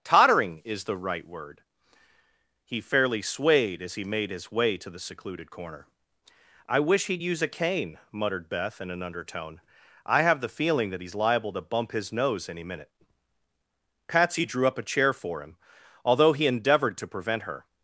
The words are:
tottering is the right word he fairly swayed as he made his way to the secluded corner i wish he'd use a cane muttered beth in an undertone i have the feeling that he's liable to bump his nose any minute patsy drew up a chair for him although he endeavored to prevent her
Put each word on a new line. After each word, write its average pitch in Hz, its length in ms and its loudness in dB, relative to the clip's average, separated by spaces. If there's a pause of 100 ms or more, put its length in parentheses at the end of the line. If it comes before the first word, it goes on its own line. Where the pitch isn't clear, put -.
tottering 165 600 6
is 107 200 -4
the 101 120 -2
right 90 300 -4
word 78 340 -12 (1040)
he 117 160 -6
fairly 127 400 2
swayed 123 640 2
as 90 120 -10
he 104 80 -6
made 104 280 -2
his 90 200 -10
way 110 260 2
to 95 120 -12
the 85 100 -14
secluded 82 520 -10
corner 80 340 -12 (840)
i 131 120 4
wish 175 260 4
he'd 180 160 -4
use 170 220 -2
a 156 60 0
cane 151 500 -4 (120)
muttered 95 380 -2
beth 98 320 -4
in 92 100 -8
an 90 120 -6
undertone 82 580 -8 (460)
i 131 160 4
have 160 180 4
the 120 80 -4
feeling 143 440 0
that 90 100 -8
he's 90 120 -12
liable 107 380 0
to 92 100 -4
bump 117 300 -4
his 107 220 -6
nose 117 340 -2
any 85 160 -10
minute 85 260 -12 (1160)
patsy 170 380 2
drew 127 200 -2
up 131 120 0
a 113 60 -8
chair 135 280 2
for 85 300 -6
him 76 160 -18 (480)
although 139 260 6
he 147 140 0
endeavored 123 500 2
to 98 120 -8
prevent 107 340 -4
her 73 240 -10 (180)